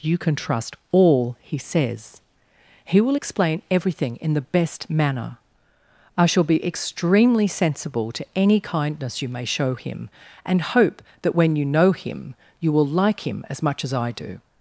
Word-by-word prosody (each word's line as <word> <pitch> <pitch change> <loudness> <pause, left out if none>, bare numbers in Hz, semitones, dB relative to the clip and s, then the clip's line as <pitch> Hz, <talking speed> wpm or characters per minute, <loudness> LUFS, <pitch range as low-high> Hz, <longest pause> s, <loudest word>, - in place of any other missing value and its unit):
You 165 +2 +1
can 160 -3 -1
trust 115 -3 -4 0.2
all 140 -10 +5
he 150 - -7
says. 120 -6 -3 0.6
He 190 - +5
will 260 +6 +2
explain 190 - -1
everything 170 -9 -1
in 155 -1 -2
the 150 - 0
best 170 +5 -2
manner. 140 -6 -1 0.8
I 175 - +6
shall 175 +1 +4
be 160 +2 +1
extremely 205 +6 +3
sensible 145 - -2
to - - -7
any 205 +3 +4
kindness 150 -7 -4
you 135 - -5
may 120 0 -7
show 130 +2 -1
him, - - -10 0.4
and 185 -1 +1
hope 220 +5 +2 0.2
that 175 - 0
when 165 -2 +3
you 145 -1 0
know 160 +7 +5
him 155 -4 -9 0.3
you 160 -3 +1
will 150 0 +4
like 195 +7 0
him - - -6
as 135 - -8
much 145 -3 -1
as 135 -2 -5
I 120 -2 -2
do." - - -12
160 Hz, 175 wpm, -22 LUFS, 135-180 Hz, 0.8 s, I